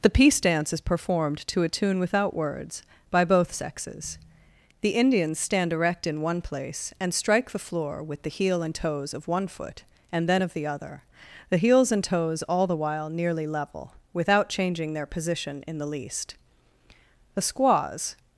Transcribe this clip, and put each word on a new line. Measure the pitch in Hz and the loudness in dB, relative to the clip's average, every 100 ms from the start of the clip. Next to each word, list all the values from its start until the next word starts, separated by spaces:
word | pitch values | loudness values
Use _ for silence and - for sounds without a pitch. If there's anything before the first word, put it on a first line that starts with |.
The | 208 | 6
peace | - 277 - | 8 6 6
dance | 185 156 151 | 2 2 0
is | 160 | -4
performed | - 170 - 175 151 147 - | -2 -4 0 0 0 -2 -4
to | 185 | -2
a | 170 | -2
tune | - 202 190 | 0 -2 0
without | 180 202 202 | 0 0 -2
words, | - 151 135 - - _ _ _ | -2 -4 -6 -12 -14 _ _ _
by | 180 175 | 0 4
both | 185 175 | 4 4
sexes. | - - - - - - - - - _ _ _ _ | -4 -10 -10 -12 -12 -12 -14 -20 -20 _ _ _ _
The | 214 | 0
Indians | 233 262 233 156 160 | 4 4 4 2 -2
stand | - 196 170 | 0 0 0
erect | 160 170 170 170 | 2 0 0 -4
in | 151 | -2
one | 156 170 | -2 -4
place, | - 139 135 143 - - | -4 -8 -8 -10 -12 -4
and | 185 | -2
strike | - - 214 254 | -2 2 2 2
the | 202 | -10
floor | - 175 147 156 | -4 -4 -4 -6
with | 156 147 | -8 -8
the | 156 | -8
heel | - 190 175 | -2 0 2
and | 160 | -2
toes | 160 165 147 139 | -2 -2 -2 -6
of | 131 160 | -8 -2
one | 175 190 | -2 -2
foot, | - - - _ _ _ | -8 -12 -12 _ _ _
and | 170 170 | -2 2
then | 185 | 2
of | 180 | 2
the | 165 147 | -2 -4
other, | 143 - 139 _ - - - - | -6 -8 -14 _ -20 -20 -20 -2
(the | 175 | 2
heels | 226 254 254 | 6 6 6
and | 214 | 2
toes | - 175 160 160 | 2 0 0 -2
all | - 180 185 | -2 0 2
the | 165 | 0
while | 151 151 156 | 0 -2 -4
nearly | 165 175 160 | -2 -2 -2
level,) | 156 151 143 76 - - _ | -2 -4 -6 -10 -14 -18 _
without | 175 165 202 202 | -2 4 4 4
changing | - 185 165 156 | -2 -2 -2 -4
their | 156 | -6
position | 143 175 160 165 - 143 - | -6 -4 -4 -4 -6 -10 -8
in | 160 | -6
the | 147 | -6
least. | 147 135 - - - _ _ _ _ _ - _ _ _ | -6 -8 -10 -10 -16 _ _ _ _ _ -20 _ _ _
The | - | -6
squaws | - - 269 175 98 175 - - _ | -6 0 2 4 0 -8 -10 -12 _